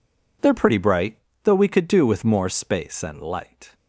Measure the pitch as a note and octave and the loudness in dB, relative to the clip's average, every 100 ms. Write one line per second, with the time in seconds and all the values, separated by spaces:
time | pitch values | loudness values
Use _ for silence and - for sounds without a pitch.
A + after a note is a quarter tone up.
0 | _ _ _ _ C#4 - B3+ G#2 G2 F2+ | _ _ _ _ 0 2 2 2 2 0
1 | G2+ - _ _ - G3 G3+ G3 E3+ G3+ | -2 -8 _ _ 0 2 2 0 2 2
2 | B2+ G2+ A2+ G#2 F#2 - - F#2+ D2 - | 2 0 0 0 -2 -6 -6 -6 -6 -12
3 | D#2+ D2 D#2 F2+ - _ - _ | -12 -12 -10 -10 -12 _ -20 _